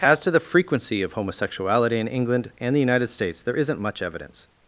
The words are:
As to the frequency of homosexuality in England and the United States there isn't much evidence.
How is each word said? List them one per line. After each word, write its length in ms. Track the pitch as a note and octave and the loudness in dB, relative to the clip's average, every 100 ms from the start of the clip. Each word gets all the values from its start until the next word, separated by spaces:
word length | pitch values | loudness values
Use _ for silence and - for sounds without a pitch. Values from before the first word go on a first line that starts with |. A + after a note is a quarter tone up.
As 160 | C3+ D3+ | 6 4
to 120 | F#3+ | 4
the 80 | D#3+ | 2
frequency 640 | - F3 F3+ C3 - G#2 | 4 2 4 -2 0 -2
of 100 | F#2+ | -2
homosexuality 840 | - G2 - G2+ - F#2+ A2+ A#2 A#2 | -2 -4 -4 -6 -4 0 2 2 0
in 80 | A2+ | -2
England 440 | B2+ A#2+ B2 A2 - | -2 0 -2 -4 -8
and 160 | B2 | -2
the 40 | C#3+ | 2
United 280 | B2+ B2 B2 | 2 2 0
States 360 | - F#2+ E2 | -2 -4 -4
there 140 | - | -4
isn't 260 | B2 D3 A#2 | -2 -2 -2
much 200 | G#2 - | -6 -6
evidence. 480 | F2+ E2 D2 - - _ | -8 -8 -14 -20 -20 _